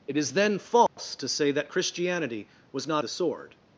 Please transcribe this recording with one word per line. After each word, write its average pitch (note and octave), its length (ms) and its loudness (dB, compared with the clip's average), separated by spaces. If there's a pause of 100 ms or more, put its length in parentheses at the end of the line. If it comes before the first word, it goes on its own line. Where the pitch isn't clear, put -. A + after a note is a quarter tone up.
It C#3 100 -2
is C#3 160 0
then A2 240 4
false - 600 2
to C3+ 100 -6
say C#3+ 240 2
that C#3+ 180 -2
Christianity E3+ 800 -2 (240)
was C3+ 160 -6
not D3+ 160 0
the - 100 -2
sword. G2 480 -4 (220)